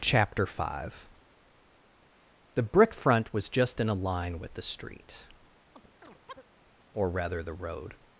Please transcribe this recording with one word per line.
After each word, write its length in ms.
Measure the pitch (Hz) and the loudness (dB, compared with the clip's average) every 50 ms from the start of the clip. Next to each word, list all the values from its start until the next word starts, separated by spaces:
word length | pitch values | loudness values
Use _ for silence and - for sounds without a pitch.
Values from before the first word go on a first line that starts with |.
| - | 2
Chapter 440 | - - 120 104 - - - 98 | 4 4 4 4 4 2 -2 -2
Five 640 | - - - 85 78 - 69 65 87 - - - - - - _ _ _ _ _ _ _ _ _ _ _ _ _ _ _ _ _ _ _ _ _ _ _ _ _ _ _ | -2 -2 -4 -4 -4 -4 -6 -8 -10 -12 -14 -20 -20 -20 -20 _ _ _ _ _ _ _ _ _ _ _ _ _ _ _ _ _ _ _ _ _ _ _ _ _ _ _
The 80 | 131 120 | -2 -2
brick 280 | 107 - 180 226 226 | 4 6 6 6 6
front 400 | - - - 143 120 113 113 - - | 4 0 4 4 4 4 2 0 -2
was 140 | 107 - - | -2 -2 0
just 300 | - 127 123 123 - - | 2 2 2 2 2 0
in 80 | 117 | 0
a 60 | 110 104 | 0 0
line 460 | 92 95 92 90 90 87 87 85 85 | 0 0 -2 -2 -2 -2 -4 -6 -6
with 140 | - - - | -10 -10 -8
the 100 | - - | -4 -2
street, 640 | - - - - - - - - - - - - - - - - - - - _ _ _ - - - _ _ - - - - _ - 523 539 - _ _ _ _ _ _ _ _ _ | -2 -4 -4 -8 -14 -14 -16 -18 -18 -18 -18 -18 -20 -20 -20 -20 -20 -20 -20 _ _ _ -20 -20 -20 _ _ -20 -20 -20 -20 _ -20 -20 -20 -20 _ _ _ _ _ _ _ _ _
or 160 | - 110 98 90 | -2 0 0 0
rather 360 | 85 92 87 87 90 85 82 | 0 -2 -2 -2 -4 -4 -6
the 80 | 82 | -8
road. 420 | 82 90 90 85 82 80 - 90 - - - - _ | -8 -8 -8 -8 -8 -8 -10 -12 -16 -18 -20 -20 _